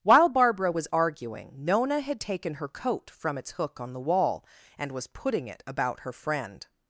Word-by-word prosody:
While 270 - +10
Barbara 235 -8 +5
was 165 -2 -2
arguing 150 -10 -1
Nona 215 - +2
had 285 -3 -4
taken 180 -6 -4
her 145 -1 -6
coat 245 - -4
from 150 -4 -4
its 130 - -9
hook 145 - -5
on 125 +1 -8
the 130 - -8
wall 175 +7 +2 0.3
and 145 -2 -5
was 130 -1 -6
putting 270 - -3
it - - -13
about - - -2
her - - -8
friend. - - -5
170 Hz, 190 wpm, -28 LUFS, 140-235 Hz, 0.3 s, While